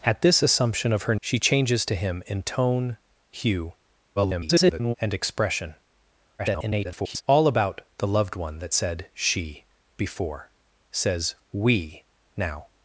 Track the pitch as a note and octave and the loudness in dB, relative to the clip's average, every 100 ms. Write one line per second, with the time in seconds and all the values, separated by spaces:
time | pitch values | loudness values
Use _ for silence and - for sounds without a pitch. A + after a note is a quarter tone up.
0 | - G#2+ F3 F3 - - A#2+ G#2+ A#2+ G#2+ | 0 4 4 4 2 2 0 0 0 0
1 | - G#2+ - A#2+ - C#3 B2+ A#2+ - F2 | 0 -2 0 0 2 2 2 0 0 -2
2 | F#2+ F2+ - G2+ - - B2+ B2+ B2+ A#2 | -2 -4 -4 -6 -4 0 2 2 -2 -6
3 | _ _ _ - A#2+ F#2 E2+ - _ _ | _ _ _ -2 0 0 -4 -12 _ _
4 | _ G2+ G2+ F2+ - - F#3 - A#2+ A#2 | _ 0 0 0 2 4 4 2 -4 -2
5 | A2 G2 - - G2+ - E2 D#2 _ _ | -2 -2 -6 -2 -2 -2 -6 -12 _ _
6 | _ _ _ - G#2+ F#2 A2 G#2 G2 - | _ _ _ -6 -2 -2 0 -2 -2 -6
7 | F#2+ - - C#3+ D#3 A#2 G2 - - - | -6 -4 4 6 6 4 0 -2 -18 -4
8 | G2 G#2 G2+ F#2 E2 D#2+ E2+ - F#2 E2 | 0 2 0 -4 -6 -6 -4 -2 -2 -4
9 | F2+ - - G2 D#2+ D2 _ _ _ - | -10 -4 -2 -2 -6 -10 _ _ _ -6
10 | G2 - E2+ C#2+ - _ _ _ _ - | -6 -2 -6 -6 -16 _ _ _ _ -2
11 | G#2 F2 E2+ - _ G#2 A2+ A2 D#2 E2 | -2 0 -4 -8 _ 0 2 2 0 -14
12 | _ _ _ - F2 D2+ - _ | _ _ _ -6 -4 -6 -14 _